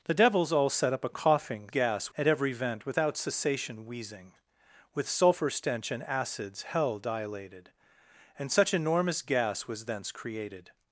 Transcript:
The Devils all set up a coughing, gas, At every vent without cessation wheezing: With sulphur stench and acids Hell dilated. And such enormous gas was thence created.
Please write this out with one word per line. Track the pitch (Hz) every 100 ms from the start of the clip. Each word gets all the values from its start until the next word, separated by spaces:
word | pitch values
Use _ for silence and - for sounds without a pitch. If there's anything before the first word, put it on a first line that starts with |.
The | -
Devils | 160 233 202 156
all | 156 139
set | - 131
up | 127
a | 123
coughing, | - 160 151 - 110 104
gas, | 135 123 104 - -
At | 147
every | 147 139
vent | 117 127 110 -
without | 147 156 -
cessation | - - 151 139 - 110 113
wheezing: | 120 107 101 92 _ _ _ _ - _
With | - -
sulphur | - 180 175 147
stench | - 147 120 -
and | 120
acids | - 135 127 - 101 98
Hell | - 170 143 104
dilated. | 113 110 107 104 98 92 90 _ _ _ _ - - -
And | 139
such | - 196
enormous | 180 156 170 180 156
gas | - 127 113 98 -
was | 110 113
thence | 107 98
created. | - 120 110 104 95 90 _ _